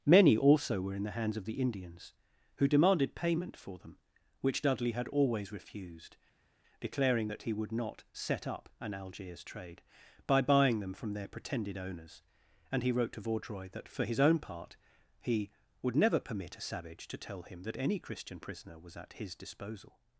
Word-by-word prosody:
Many 170 - +11
also 140 -6 +6
were 95 +1 -4
in 100 - -3
the 105 +2 -5
hands 110 -1 -1
of 105 - -6
the 110 +4 -5
Indians, 95 -9 -4 0.4
who 140 - +4
demanded 150 0 +5
payment 170 +1 -1
for 95 -2 -11
them, - - -18 0.4
which 135 +1 +1
Dudley 125 -4 +2
had 120 +1 -3
always 120 -9 +1
refused, 90 -3 -11 0.6
declaring 125 -6 +1
that 105 - -7
he 115 - -1
would 110 +1 -4
not 115 -1 -4
"set - - -3
up - - -6
an 105 - -6
Algiers 95 -2 -9
trade" 85 -1 -12 0.4
by 135 -1 +6
buying 135 -4 +6
them 95 -2 -5
from 105 +1 -6
their 100 -1 -5
pretended 105 -7 -5
owners; 90 -4 -9 0.5
and 135 -1 +1
he 125 0 +2
wrote 120 -1 +1
to 110 - -9
Vaudreuil 105 -3 -4
that - - -10
for - - -2
his 115 +3 -1
own 160 +3 +7
part 85 - -11 0.4
he 105 -4 -1 0.3
"would 125 +1 0
never 225 +7 +5
permit 100 -7 -7
a - - -17
savage 85 -1 -7
to - - -6
tell 95 -3 -9
him 90 0 -13
that 110 +3 -5
any 190 +9 0
Christian - - -9
prisoner 80 - -11
was 85 0 -16
at - - -13
his - - -7
disposal." 105 0 -11
110 Hz, 185 wpm, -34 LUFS, 95-135 Hz, 0.6 s, Many